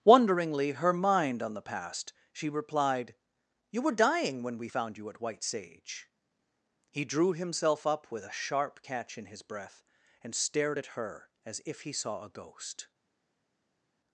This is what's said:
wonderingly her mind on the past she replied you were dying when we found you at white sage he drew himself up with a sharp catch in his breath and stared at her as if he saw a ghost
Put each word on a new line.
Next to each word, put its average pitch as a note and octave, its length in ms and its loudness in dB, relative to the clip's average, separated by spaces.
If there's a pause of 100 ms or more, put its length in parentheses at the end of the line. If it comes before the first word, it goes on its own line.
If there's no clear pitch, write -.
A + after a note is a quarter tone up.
wonderingly F3 680 8
her D#3 220 2
mind F3 500 2
on A2 100 -4
the G2+ 80 -8
past F2+ 500 -8 (220)
she D#3 160 -6
replied C#3+ 640 -2 (540)
you A#3+ 140 -4
were D#4 80 2
dying A3 500 2
when A#2+ 160 -4
we A#2 100 -8
found A2+ 320 -4
you G#2+ 120 -10
at G2 120 -14
white A2+ 220 -6
sage - 640 -10 (800)
he C#3+ 160 -6
drew D#3 280 2
himself D#3+ 520 -2
up D3 260 -2
with A2 120 -8
a G2 80 -14
sharp - 520 -4
catch A#2+ 360 -8
in A2 80 -12
his G2 180 -16
breath G2+ 400 -14 (400)
and A#2 120 -10
stared D3 440 -2
at C#3 100 -6 (120)
her G2+ 320 -8 (140)
as A2 200 -10
if - 180 -10
he D3+ 100 -10
saw G#2 320 -6
a G#2 40 -14
ghost - 600 -14 (1300)